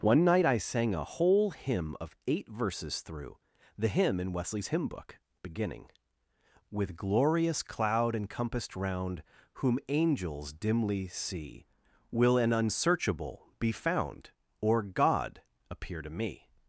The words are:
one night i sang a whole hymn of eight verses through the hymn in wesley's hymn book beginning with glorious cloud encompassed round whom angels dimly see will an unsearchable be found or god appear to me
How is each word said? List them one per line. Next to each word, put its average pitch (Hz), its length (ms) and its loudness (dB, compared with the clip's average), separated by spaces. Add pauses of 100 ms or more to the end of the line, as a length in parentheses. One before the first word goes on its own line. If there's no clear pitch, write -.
one 123 240 6
night 175 220 6
i 127 100 4
sang 117 380 0
a 78 80 -2
whole 190 480 2
hymn 90 500 -2
of - 160 -8 (100)
eight 160 220 -2
verses 104 540 -4
through 73 360 -10 (400)
the 104 120 0
hymn 135 280 2
in 92 140 -2
wesley's 87 380 -4
hymn 160 180 0
book - 320 -12 (220)
beginning 82 500 -6 (800)
with 95 240 -2
glorious 151 680 2
cloud 113 540 0
encompassed 113 640 -4
round 92 460 -2 (320)
whom 127 220 0 (120)
angels 92 640 0
dimly 104 540 0
see 78 580 -10 (460)
will 123 260 6
an 117 160 4
unsearchable 107 960 0 (100)
be 113 140 0
found 107 560 -4 (320)
or 110 200 2
god 101 600 0 (280)
appear - 320 -8
to 73 80 -10
me 80 400 -6 (200)